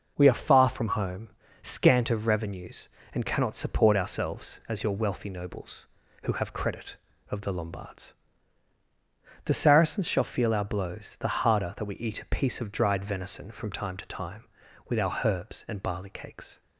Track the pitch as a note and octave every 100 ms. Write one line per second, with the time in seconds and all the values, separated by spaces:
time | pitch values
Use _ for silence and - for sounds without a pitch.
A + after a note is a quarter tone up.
0 | _ - C#3+ B2 - C3+ B2+ - A2+ A2
1 | F#2 F#2 A2+ _ _ _ - - D#3+ B2
2 | A#2 A2+ A2 G#2+ G#2+ F#2+ F2+ - - _
3 | - B2+ A2+ - A#2+ - - - A2 G#2
4 | F2+ - E2 F#2+ - - - A2 A2 G2+
5 | G#2+ G2 G#2 F#2 F2+ - - - - _
6 | _ _ - - G#2+ - A#2 - - -
7 | _ _ _ G#2 G2+ F#2 E2+ - - -
8 | - _ _ _ _ _ _ _ _ _
9 | _ _ - - - C#3+ D3+ D3 E3 -
10 | E3+ - A#2+ - A#2 G#2+ G2+ G#2 F2+ F#2+
11 | - - A2 - B2 G#2+ F2+ - G#2 -
12 | A#2 - - - C3 - G#2+ - G#2+ G2
13 | G2 G2 F2+ - E2 - G#2+ - G2 F#2+
14 | - - F2 G#2+ - _ - - - A#2
15 | F#2+ - A2+ F#2 F#2+ - - G#2+ F#2+ F2+
16 | G2 - - - - - _